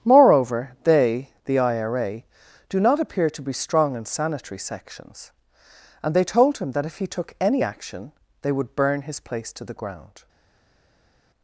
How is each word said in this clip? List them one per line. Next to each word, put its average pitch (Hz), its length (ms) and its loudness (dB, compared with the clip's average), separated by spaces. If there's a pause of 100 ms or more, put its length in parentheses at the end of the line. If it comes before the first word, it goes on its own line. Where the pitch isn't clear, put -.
Moreover, 143 800 6
they, 135 460 2 (160)
the 135 140 0
I 120 200 0
R 113 160 -4
A, 113 300 -6 (440)
do 190 100 -2
not 247 200 2
appear 180 300 -2
to 151 120 -10
be 135 120 -8
strong 147 420 0
in 113 100 -10
sanitary 151 520 -6
sections. - 720 -16 (720)
And 156 140 -4
they 185 80 4
told 254 340 2
him 147 140 -8
that 143 140 -4
if 160 120 -14
he 190 100 -6
took - 320 -10
any 226 240 0
action 107 520 -8 (300)
they 143 100 -2
would 135 240 -4
burn 143 260 0
his 143 160 -12
place - 320 -10
to - 140 -16
the 87 100 -12
ground. 92 480 -12 (1200)